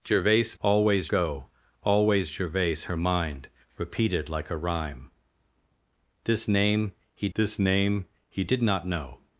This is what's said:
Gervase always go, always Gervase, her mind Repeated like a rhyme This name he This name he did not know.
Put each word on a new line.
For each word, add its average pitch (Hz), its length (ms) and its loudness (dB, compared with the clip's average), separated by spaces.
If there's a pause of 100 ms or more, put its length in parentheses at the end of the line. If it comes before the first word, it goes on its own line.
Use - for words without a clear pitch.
Gervase 107 580 2
always 104 480 2
go, 78 400 -2 (360)
always 104 480 2
Gervase, 85 540 -2
her 87 120 -4
mind 82 520 -2 (280)
Repeated 90 520 -2
like 78 220 -6
a 82 60 -4
rhyme 76 540 -6 (1120)
This 113 220 0
name 104 460 2 (220)
he 101 200 -2
This 107 240 0
name 98 480 2 (240)
he 95 140 -2
did 127 180 0
not 98 240 0
know. 78 340 -6 (200)